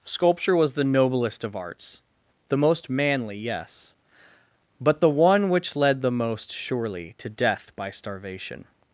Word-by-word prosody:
Sculpture 175 +1 +2
was 155 -5 +3
the 145 - 0
noblest 130 -4 +1
of 110 -2 -6
arts, 90 -3 -9 0.5
the 135 - +1
most 155 +3 +2
manly, 130 -6 0
yes, 115 +3 -8 0.9
but 150 0 +2
the 165 - +6
one 185 +6 +5
which 180 -4 0
led 140 -2 +3
the 125 -1 +1
most 115 -2 -3
surely 105 -10 -5
to 120 - -9
death 110 - -1
by - - -7
starvation! 95 -1 -10
130 Hz, 150 wpm, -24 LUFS, 115-155 Hz, 0.9 s, the